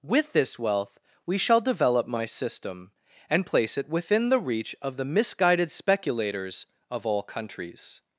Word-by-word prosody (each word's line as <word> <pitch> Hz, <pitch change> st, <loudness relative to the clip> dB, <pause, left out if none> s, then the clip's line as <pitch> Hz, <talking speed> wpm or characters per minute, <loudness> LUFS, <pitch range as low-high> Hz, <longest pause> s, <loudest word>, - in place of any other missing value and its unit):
With 290 Hz, -, +1 dB
this 130 Hz, -, +2 dB
wealth 100 Hz, -3 st, -2 dB, 0.2 s
we 185 Hz, +3 st, 0 dB
shall 230 Hz, +3 st, +6 dB
develop 150 Hz, -, +2 dB
my 115 Hz, -2 st, -2 dB
system, 90 Hz, -3 st, -5 dB, 0.4 s
and 170 Hz, +4 st, +3 dB
place 110 Hz, -9 st, +1 dB
it 140 Hz, +1 st, -4 dB
within 205 Hz, +9 st, +1 dB
the 260 Hz, -1 st, +5 dB
reach 115 Hz, -, -3 dB
of 135 Hz, -2 st, -5 dB
the 135 Hz, -1 st, -4 dB
misguided 175 Hz, -, +3 dB
speculators 105 Hz, -, -1 dB, 0.2 s
of -, -, -6 dB
all 105 Hz, -2 st, +1 dB
countries." 100 Hz, -5 st, -10 dB
135 Hz, 155 wpm, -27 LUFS, -, 0.4 s, shall